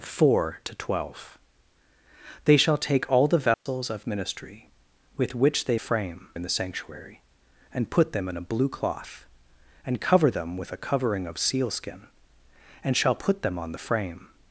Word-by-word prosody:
Four - - +2
to - - -7
twelve - - -6 1.1
They 150 0 +9
shall 150 +2 +5
take 140 -2 0
all 130 +3 +6
the 170 - +4
vessels 130 -1 0
of 110 0 -8
ministry, 100 -4 -6 0.4
with 125 - -2
which 140 +4 +3
they 120 -3 +1
frame 95 -7 -4
in 85 - -8
the 90 - -8
sanctuary, 95 -1 -5 0.5
and - - -2
put - - +3
them 95 -2 -3
in 90 - -6
a 85 +1 -9
blue 125 +6 +1
cloth, - - -6 0.6
and 125 -1 -3
cover 165 -7 +6
them 85 -1 -5
with 95 - -8
a - - -5
covering 115 -9 -1
of 85 0 -9
sealskin, 130 -5 -1 0.8
and 130 -2 +1
shall 130 -2 +4
put 195 0 -1
them 90 -3 -2
on 85 -1 -7
the - - -9
frame. 95 -6 -4
115 Hz, 165 wpm, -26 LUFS, 95-135 Hz, 1.1 s, They